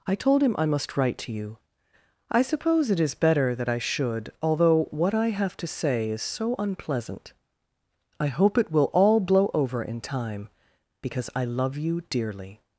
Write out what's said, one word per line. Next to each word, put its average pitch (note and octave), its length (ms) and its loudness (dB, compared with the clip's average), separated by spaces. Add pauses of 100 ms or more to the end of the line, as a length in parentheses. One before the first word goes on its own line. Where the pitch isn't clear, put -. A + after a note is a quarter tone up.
I F#3+ 80 0
told C#4 260 4
him C4 160 4
I D#3 80 2
must D3 320 0
write C3 220 2
to - 120 -10
you. G#2+ 260 -6 (720)
I A#3+ 120 2
suppose D#4 480 0
it F#3 100 2
is D#3 140 0
better C#3+ 420 2
that A#2+ 140 -2
I A#2+ 80 0
should, A#2 540 -2 (100)
although D#3+ 500 4
what E3+ 220 0
I A3+ 180 0
have G3 260 -2
to E3 100 -6
say A#2+ 420 -2
is A2 120 -4
so A#3 360 -4
unpleasant. D3+ 760 -6 (880)
I D3 80 0
hope F3 280 2
it A3 160 2
will D3 220 2
all G#3 260 4
blow F#3+ 320 2
over B2 300 -2
in A#2 180 -6
time, A2+ 500 -6 (520)
because B2+ 320 -6
I C3 100 -2
love B2+ 320 -2
you E3 340 -2
dearly. G2+ 520 -6 (160)